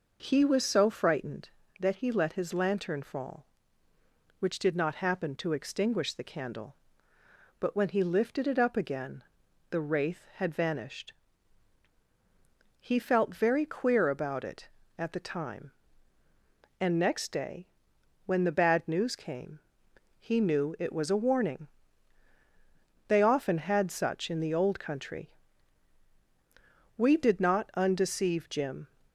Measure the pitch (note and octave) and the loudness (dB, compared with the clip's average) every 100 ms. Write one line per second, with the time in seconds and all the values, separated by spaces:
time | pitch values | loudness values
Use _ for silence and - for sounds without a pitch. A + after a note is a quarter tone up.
0 | _ _ - C4+ C#4+ C4 - G#3 G#3+ - | _ _ 0 4 4 4 2 4 2 2
1 | F3 D#3 - C#3 - _ _ _ F#3+ F#3+ | 0 0 -4 -12 -14 _ _ _ -2 0
2 | B3 A3+ D#3 - E3+ F3 F#3 G3+ - D3 | -2 0 0 -2 -4 -2 0 -2 -4 -6
3 | C#3 C#3 B2+ - _ _ _ _ _ _ | -6 -10 -10 -14 _ _ _ _ _ _
4 | _ _ _ _ F#3 - F#3+ E3+ D#3+ - | _ _ _ _ -4 0 0 0 -2 0
5 | F#3 F#3 D#3 C#3 E3+ D3 - - G#3+ G#3 | -2 -2 -4 -4 -4 -4 -4 -2 0 0
6 | C#3 - - E3 B2+ A2 G#2+ - _ _ | -4 -8 -12 -8 -8 -10 -12 -18 _ _
7 | _ _ _ - - _ F#3 G3+ G3+ G3+ | _ _ _ -20 -20 _ -4 0 0 0
8 | F3+ F3+ A3+ - C4+ B3+ A#3+ A3 - C3+ | 2 2 0 -2 0 2 2 0 -4 -6
9 | C3 C3+ _ _ _ _ _ E3+ D3 D3+ | -8 -12 _ _ _ _ _ -4 0 0
10 | D3 F3 - - F#3 D3+ E3 D3 A2 - | 0 -4 -16 -6 -4 0 -2 -2 -8 -14
11 | - _ _ _ _ _ _ _ _ _ | -18 _ _ _ _ _ _ _ _ _
12 | _ _ _ _ _ _ _ _ - B3 | _ _ _ _ _ _ _ _ -2 -2
13 | - A#3+ - F3 A3+ C4+ D4+ - B3+ A#3+ | 2 2 2 0 2 2 -2 0 2 4
14 | D#3 C#3 C#3+ C3+ G#2+ - - - - - | 4 0 -4 -4 -8 -12 -20 -20 -20 -8
15 | E3 F3+ - F3+ C#3 G2+ C#3 _ _ _ | -6 -6 -8 -6 -6 -8 -16 _ _ _
16 | _ _ _ _ _ _ _ _ F#3 E3+ | _ _ _ _ _ _ _ _ 0 2
17 | F#3 D#4 - D3+ C3+ - F3+ _ _ _ | 2 0 -4 -6 -6 -10 -18 _ _ _
18 | _ _ - F#3 F3+ D#3 E3+ E3 - E3 | _ _ -2 2 2 4 4 4 2 -2
19 | A#3+ - - B2+ - D3+ _ _ _ _ | -2 -4 -10 -10 -12 -18 _ _ _ _
20 | _ _ - A#3 G3 D3 D3 E3 E3+ D#3+ | _ _ -2 2 4 2 0 -2 -4 -2
21 | D3+ G#3 B3 C4 G3 B2 D#3 _ _ _ | 0 0 2 2 0 -4 -14 _ _ _
22 | _ _ _ _ _ _ - _ _ _ | _ _ _ _ _ _ -20 _ _ _
23 | _ G#3 G#3 C4 - E3 E3 G3+ F#3+ - | _ 4 6 4 2 -2 2 0 0 -2
24 | C#3 - - E3 D#3+ D#3+ G3 F#3+ - C#3+ | -4 -4 -6 -4 -2 2 2 0 -6 -8
25 | - - - _ _ _ _ _ _ _ | -8 -12 -12 _ _ _ _ _ _ _
26 | _ _ _ _ _ - _ _ _ - | _ _ _ _ _ -20 _ _ _ 0
27 | B3 D#4 B3+ F#3 F3+ F#3+ - - F#3+ F#3+ | 4 6 4 4 2 2 0 0 2 2
28 | F#3+ - F#3+ E3+ - - C#3 C#3 D3+ _ | 0 0 0 -2 -4 -4 -4 -6 -14 _
29 | _ | _